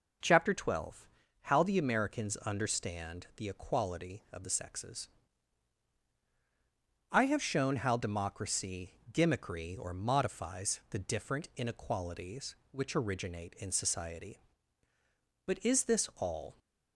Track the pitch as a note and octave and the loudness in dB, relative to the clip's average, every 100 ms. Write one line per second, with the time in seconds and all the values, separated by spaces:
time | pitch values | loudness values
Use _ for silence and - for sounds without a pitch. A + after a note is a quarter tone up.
0 | _ _ - E3+ - F#3 - E2+ D#2+ - | _ _ 6 8 8 0 0 -2 -4 -14
1 | - _ _ _ - C#3+ F#3 F#3+ C#3 A2+ | -20 _ _ _ 4 4 6 4 2 2
2 | G2+ - G#2 - A2 G2+ G#2+ - G2 E2+ | 0 -2 -4 -4 -4 -2 -2 -2 -4 -8
3 | E2 E2+ - - G#2 - - C#3 G2 E2+ | -8 -10 -14 -8 -8 -8 -2 0 0 -4
4 | F2+ F#2+ _ - F#2 - - - F#2+ - | -8 -12 _ -14 -4 -4 -4 -12 -10 -12
5 | - _ _ _ _ _ _ _ _ _ | -14 _ _ _ _ _ _ _ _ _
6 | _ _ _ _ _ _ _ _ _ _ | _ _ _ _ _ _ _ _ _ _
7 | _ G3+ C4+ D4 - E3 C3+ C#3 C3 A#2+ | _ 4 6 4 2 2 4 2 2 2
8 | A#2 G#2 G2 - G#2 - G2 F#2 F#2 - | 2 0 -2 -4 -2 -2 -2 -8 -10 -16
9 | - D3+ E3 C3 - E2+ E2 G2 F2+ F2+ | -4 4 4 4 -2 -6 -6 -6 -6 -4
10 | G#2+ C#3 A2+ - E2 F#2 G2+ - _ G#2+ | 2 2 2 -2 -8 -4 -4 -4 _ -6
11 | - G#2+ - C#3 - - A#2+ - - G#2+ | -2 -4 -2 -4 -4 -6 -6 -6 -4 -2
12 | F2 F2 F2+ B2+ - - _ C3+ C3+ E3 | -2 -6 -8 -8 -10 -12 _ -6 -2 0
13 | G#2+ F#2 F#2+ E2+ F2 - G2 - E2+ E2 | 0 -2 -4 -8 -12 -10 -2 0 0 -2
14 | E2+ E2 F#2+ - _ _ _ _ _ _ | -4 -8 -12 -16 _ _ _ _ _ _
15 | _ _ _ _ - F#3+ A3+ B3+ - A3+ | _ _ _ _ -4 0 2 2 4 2
16 | - - F2+ D#2+ C#2 - _ _ _ | 2 -2 -4 -4 -8 -14 _ _ _